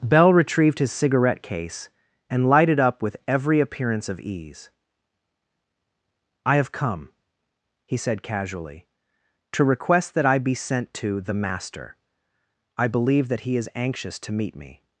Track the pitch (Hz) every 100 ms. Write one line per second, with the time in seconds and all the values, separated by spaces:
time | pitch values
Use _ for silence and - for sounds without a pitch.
0 | 120 151 175 180 156 - 156 151 135 -
1 | 147 131 123 - - 87 85 - - _
2 | _ _ _ 123 127 143 165 143 127 -
3 | 107 - - 131 139 156 139 - 123 107
4 | 101 90 101 92 78 69 - _ _ _
5 | _ _ _ _ _ _ _ _ _ _
6 | _ _ _ _ 123 143 135 - 135 87
7 | 73 _ _ _ _ _ _ _ _ 123
8 | - 107 - 104 95 95 78 78 _ _
9 | _ _ _ _ _ - 135 131 - 175
10 | - 160 135 135 127 127 - 127 120 -
11 | 107 98 95 104 98 92 - - 58 -
12 | _ _ _ _ _ _ _ - 123 120
13 | 120 139 127 120 127 123 110 120 127 127
14 | 92 - - 107 107 73 71 73 _ _